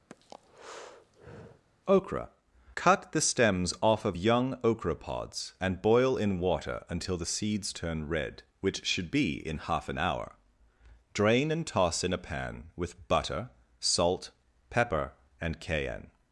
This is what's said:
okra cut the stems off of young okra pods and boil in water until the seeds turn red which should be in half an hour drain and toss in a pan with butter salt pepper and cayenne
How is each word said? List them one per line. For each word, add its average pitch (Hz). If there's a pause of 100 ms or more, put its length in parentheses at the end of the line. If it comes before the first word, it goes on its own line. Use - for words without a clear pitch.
(1900)
okra 185 (460)
cut 190
the 160
stems 92
off 110
of 90
young 120
okra 107
pods -
and 92
boil 123
in 101
water 80
until 87
the 82
seeds 107
turn 80
red 73 (160)
which -
should 87
be 113
in 76
half 78
an 67
hour 67 (800)
drain 120
and 160
toss 90
in 90
a 87
pan 64 (100)
with -
butter 85 (300)
salt - (400)
pepper 80 (260)
and 82
cayenne 67 (220)